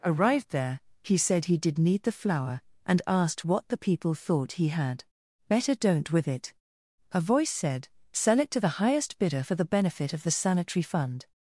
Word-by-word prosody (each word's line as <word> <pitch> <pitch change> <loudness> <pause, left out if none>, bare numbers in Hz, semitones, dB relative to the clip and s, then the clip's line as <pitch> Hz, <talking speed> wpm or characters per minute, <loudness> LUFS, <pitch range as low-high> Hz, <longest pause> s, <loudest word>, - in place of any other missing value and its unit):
Arrived 210 - +3
there, 130 -2 -3 0.2
he 195 -3 +2
said 175 -1 +3
he 175 0 +3
did 160 -1 -1
need 180 +5 +3
the 235 - +1
flour, 140 - -3 0.2
and 180 -1 +3
asked 175 -4 +1
what 185 +5 0
the 245 - -3
people 170 -5 0
thought 150 -3 -2
he 165 -4 0
had 140 -5 -3 0.4
better 250 +6 +2
don't 185 - +1
with 165 -3 +2
it. 130 -3 -5 0.6
A 180 - +1
voice 270 - +3
said: 135 -5 -3 0.2
"Sell 220 +3 +4
it 290 0 +1
to 255 - 0
the 195 -2 0
highest 275 +7 +1
bidder, 145 -10 0
for 185 - -2
the 185 -1 0
benefit 165 -6 0
of 155 - -6
the 165 - 0
Sanitary 180 0 +1
fund." 135 -7 -4
175 Hz, 195 wpm, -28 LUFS, 150-200 Hz, 0.6 s, Sell